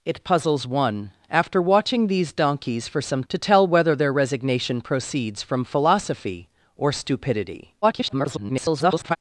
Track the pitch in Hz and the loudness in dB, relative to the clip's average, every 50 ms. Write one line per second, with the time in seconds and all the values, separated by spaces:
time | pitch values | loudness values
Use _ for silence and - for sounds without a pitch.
0 | _ 165 151 - _ - 185 165 - 165 151 135 123 123 123 143 139 117 104 104 | _ -6 -6 -6 _ 2 2 2 4 2 0 0 -2 -4 0 0 0 0 0 -2
1 | 101 101 _ _ _ _ - 160 170 - - 190 175 180 196 208 214 - 254 233 | -8 -12 _ _ _ _ 0 0 0 2 0 0 2 4 4 4 4 2 0 0
2 | 226 196 190 185 175 143 - - 156 143 143 135 - 131 117 117 117 - - 156 | 0 0 0 0 -2 -2 0 0 0 0 0 -2 -4 -6 -6 -6 -6 -4 -6 -6
3 | 123 - 143 131 127 _ - 180 - - 208 196 196 180 170 170 165 165 151 131 | -4 -2 -4 -4 -4 _ -6 -6 2 4 6 6 6 6 4 4 4 4 2 2
4 | 147 139 131 143 139 123 139 120 123 135 127 123 - - 127 120 - - 147 131 | 0 0 2 0 0 0 -2 -4 0 0 0 0 0 -2 -4 -4 -2 -2 -4 -4
5 | - - - 143 117 107 101 - - - 131 127 123 - - 147 143 160 190 208 | -2 -2 -4 -2 -2 -4 -6 -8 -6 -4 -2 -4 -2 -2 -2 2 4 4 2 2
6 | - - 143 - - 104 90 87 87 _ _ _ _ _ _ - 135 147 131 - | 0 -6 -8 -6 -6 -8 -8 -8 -14 _ _ _ _ _ _ -2 -2 -2 -2 -2
7 | - - 135 - - 139 117 104 95 90 85 - - _ _ _ 208 220 - - | -2 -4 -4 -2 -2 -2 -2 -2 -4 -6 -10 -14 -16 _ _ _ 0 0 0 0
8 | 254 - - 135 135 - - - 101 101 127 135 - 165 160 139 151 - 147 165 | -6 -4 -2 -2 -2 -2 -4 -6 -6 -4 -4 -2 0 -2 -2 2 2 0 0 0
9 | - - 165 _ | -2 -4 -4 _